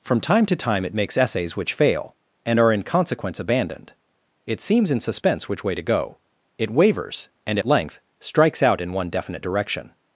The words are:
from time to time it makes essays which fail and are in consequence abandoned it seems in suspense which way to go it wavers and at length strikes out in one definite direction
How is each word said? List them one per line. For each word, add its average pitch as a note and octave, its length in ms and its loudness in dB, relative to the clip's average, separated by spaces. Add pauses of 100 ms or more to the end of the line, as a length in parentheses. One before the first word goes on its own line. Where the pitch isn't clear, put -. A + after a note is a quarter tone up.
from A#2 160 2
time G#3 280 4
to F3+ 80 0
time G#2 280 -2
it F2 100 -4
makes G#2 240 -2
essays G2 380 0
which F#2+ 180 -4
fail A#2 420 0 (300)
and A#2 140 2
are A2+ 120 6
in G#2 120 0
consequence C#3+ 560 -2
abandoned G#2 540 -4 (520)
it A2+ 140 -4
seems G#3+ 320 2
in B2+ 80 2
suspense - 480 -2
which G2+ 160 -6
way F#2+ 120 -2
to E2+ 60 -6
go E2 360 0 (400)
it A2 140 -2
wavers C#3+ 580 0 (160)
and G#2 140 0
at G2 80 0
length A2+ 360 0 (200)
strikes - 420 2
out A2+ 180 4
in F2 120 -4
one F#2 180 -2
definite F2+ 320 -6
direction F#2+ 500 -4 (240)